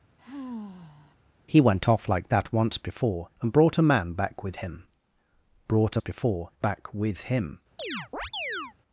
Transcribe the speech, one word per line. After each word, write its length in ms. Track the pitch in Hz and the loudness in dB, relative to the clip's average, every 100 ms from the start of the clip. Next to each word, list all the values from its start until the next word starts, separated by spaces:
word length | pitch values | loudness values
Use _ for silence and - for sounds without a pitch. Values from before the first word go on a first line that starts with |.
| _ _ - 277 254 226 208 185 165 147 147 _ _ _ - | _ _ -16 -12 -10 -10 -12 -16 -20 -20 -20 _ _ _ 4
He 100 | 156 | 6
went 280 | 123 95 - | 6 4 2
off 200 | 110 - | 2 2
like 200 | 92 - | -2 2
that 260 | 104 - | 0 2
once 240 | 110 113 - | 0 0 -2
before, 520 | - - 123 87 90 _ | -8 -2 -2 -2 -8 _
and 100 | 117 | 0
brought 280 | 147 160 - | 4 4 6
a 80 | 160 | 4
man 260 | 127 85 | 4 0
back 300 | 85 98 - | -4 -4 -4
with 140 | 98 87 | -10 -8
him." 280 | 92 78 - _ _ _ _ _ _ _ - | -10 -12 -18 _ _ _ _ _ _ _ 0
"Brought 300 | 110 110 113 | 2 4 0
a 60 | |
before 520 | - - 123 90 85 _ | -4 -2 -2 -2 -6 _
back 320 | 107 95 - | -4 -4 -8
with 340 | 104 107 92 | -4 -4 -4
him?" 340 | - 127 82 - _ - 466 240 151 - 659 831 605 571 - _ _ | -2 -2 -2 -8 _ -14 -10 -10 -10 -12 -10 -8 -6 -8 -10 _ _